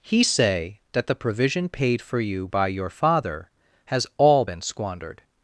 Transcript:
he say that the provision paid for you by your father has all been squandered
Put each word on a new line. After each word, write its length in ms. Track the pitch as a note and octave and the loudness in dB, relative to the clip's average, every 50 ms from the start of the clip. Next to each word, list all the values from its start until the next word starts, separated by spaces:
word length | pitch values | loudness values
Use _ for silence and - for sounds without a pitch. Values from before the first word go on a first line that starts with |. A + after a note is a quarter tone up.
he 220 | _ - G#3+ A#3 | _ 2 2 2
say 580 | A#3+ - - - A#2+ G2+ F#2+ F2 E2 F2+ G#2 _ _ _ - | 2 2 2 2 2 2 2 -2 -4 -8 -12 _ _ _ -4
that 120 | B2 - | -4 -2
the 100 | - C3+ | -2 -6
provision 540 | _ - A#2+ G#2 A2 B2+ C3+ - F3+ F3+ F3 | _ -2 -4 0 0 0 0 0 -2 -4 -4
paid 320 | - - C#3+ B2 A#2+ A#2 | -4 -2 0 0 0 0
for 180 | - - - A#2+ | -2 -4 -4 -2
you 280 | A2+ G#2 F#2+ F#2+ F#2 | -2 -2 -4 -4 -6
by 220 | F#2+ - G2 G2 | -2 -2 0 0
your 220 | F#2+ F#2+ F#2+ F#2+ F2+ | 0 -2 -4 -6 -8
father 600 | - - D3+ D#3 E3+ D#3+ A#2 F2+ D2+ D#2 E2 _ _ _ _ _ _ _ _ | -4 0 0 2 2 2 0 -4 -8 -8 -12 _ _ _ _ _ _ _ _
has 220 | - C3+ B2+ B2 - _ | -4 -4 -4 -4 -4 _
all 280 | - C#3 D3 D3 C#3 | 4 6 6 8 6
been 180 | A#2 F#2+ F2 E2+ | 4 0 -6 -8
squandered 640 | - - - - A2 G2 F2+ F2 E2+ D#2+ D#2+ - _ _ _ _ | -10 -10 -8 -6 -6 -6 -6 -8 -10 -12 -14 -16 _ _ _ _